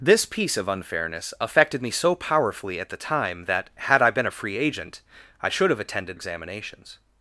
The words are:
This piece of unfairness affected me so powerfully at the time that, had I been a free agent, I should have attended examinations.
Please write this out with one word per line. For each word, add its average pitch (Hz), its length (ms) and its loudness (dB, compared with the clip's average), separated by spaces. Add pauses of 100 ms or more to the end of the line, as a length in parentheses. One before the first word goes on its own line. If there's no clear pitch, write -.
This 202 220 6
piece - 320 -4
of 95 100 -4
unfairness 87 720 -4
affected 135 440 2
me 120 80 -4
so 175 240 2
powerfully 101 640 -2
at 92 100 -8
the 90 80 -10
time 92 480 -4
that, 92 300 -2
had 135 260 6
I 120 80 8
been 113 160 0
a 104 60 -2
free 101 260 -8
agent, 110 440 -4 (420)
I 95 60 0
should 190 200 2
have 127 100 0
attended 92 400 -8
examinations. 90 840 -12 (200)